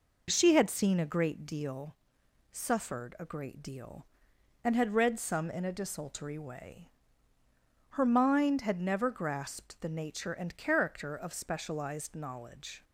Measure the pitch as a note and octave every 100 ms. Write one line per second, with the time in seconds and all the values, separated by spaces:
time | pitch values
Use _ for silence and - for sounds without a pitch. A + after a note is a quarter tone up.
0 | _ _ - - F4 D#4 G3+ - G3+ F#3
1 | D3+ E3+ E3 - D3 D#3 D3 C3 D3+ -
2 | _ _ _ _ _ - - A3+ - B2
3 | B2 - E3 D3+ C3+ - C#3+ C3 A2+ -
4 | - _ _ _ _ _ A#3+ A#3 A#3 G#3+
5 | A#3+ A3+ - E3 E3 F3 F#3 F3+ F#3+ -
6 | D3 - D3 D3+ D3 B2 - - E3+ _
7 | _ _ _ _ _ _ _ _ _ -
8 | B3+ A#3+ C4+ C#4 C#4+ C#4 A3+ F3+ F#3 G3
9 | B3 - E3 C#3 C#3 - - - E3 D#3
10 | D#3 - - - F3 - - D#4 F#3 -
11 | C#3+ D3 E3+ - - D#3+ - D#3 C#3+ D3+
12 | - D#3+ D3 B2+ A#2+ - - - _